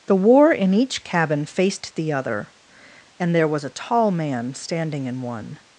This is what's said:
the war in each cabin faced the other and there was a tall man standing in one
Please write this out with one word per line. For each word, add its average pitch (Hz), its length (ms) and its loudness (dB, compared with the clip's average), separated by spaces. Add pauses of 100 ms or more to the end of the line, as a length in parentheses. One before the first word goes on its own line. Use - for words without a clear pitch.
the 202 80 4
war 254 360 6
in 190 220 2
each 254 300 0
cabin 151 420 0
faced - 500 -4
the 156 160 -4
other 131 380 -4 (720)
and 170 160 0
there 160 120 4
was 147 160 -2
a 135 60 -8
tall 233 400 0
man 139 440 -4
standing 151 520 -6
in 127 160 -6
one 120 380 -10 (180)